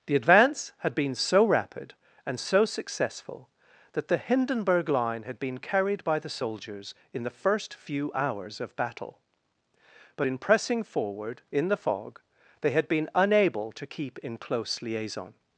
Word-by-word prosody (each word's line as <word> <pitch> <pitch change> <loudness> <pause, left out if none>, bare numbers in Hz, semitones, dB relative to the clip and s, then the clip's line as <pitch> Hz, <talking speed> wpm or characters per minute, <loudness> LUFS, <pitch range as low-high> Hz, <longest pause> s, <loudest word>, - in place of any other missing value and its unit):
The 145 - +1
advance 205 - +7
had 160 - -2
been 140 -4 -1
so 190 - +5
rapid, - - 0 0.3
and - - -5
so 195 +3 +4
successful, 475 - -5 0.4
that - - -4
the - - +3
Hindenburg 230 - +1
Line 115 -5 0
had 130 +2 -10
been 130 -2 -5
carried 195 +6 0
by 155 -1 +1
the 155 0 -11
soldiers 105 -4 -7 0.2
in 130 - -5
the 120 - -3
first 200 - -1
few 145 -2 -5
hours 125 -6 -3
of - - -8
battle. - - -6 1.0
But 145 - 0
in 130 0 -1
pressing 220 - +2
forward, 105 - -5
in 145 +6 0
the 205 - +2
fog, - - -4 0.4
they - - +2
had 160 0 +2
been 155 -1 0
unable 185 - +4
to 145 - -11
keep 140 -4 -9
in 115 - -9
close 115 0 -3
liaison. 110 -3 -6
150 Hz, 160 wpm, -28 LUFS, 120-195 Hz, 1.0 s, advance